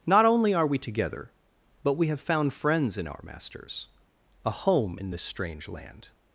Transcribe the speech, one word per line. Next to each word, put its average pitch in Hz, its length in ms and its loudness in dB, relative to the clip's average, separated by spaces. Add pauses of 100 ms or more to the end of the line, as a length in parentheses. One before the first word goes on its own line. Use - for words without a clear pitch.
Not 202 200 6
only 226 280 4
are 165 140 4
we 143 100 2
together, 104 560 -4 (500)
but 143 100 2
we 160 140 2
have 151 140 -4
found 151 320 0
friends 147 460 0
in 87 100 -4
our 73 160 -10
masters, - 680 -14 (560)
a 110 60 0
home 110 480 0
in 95 140 -6
this 87 140 -6
strange 82 440 -8
land." - 420 -16 (240)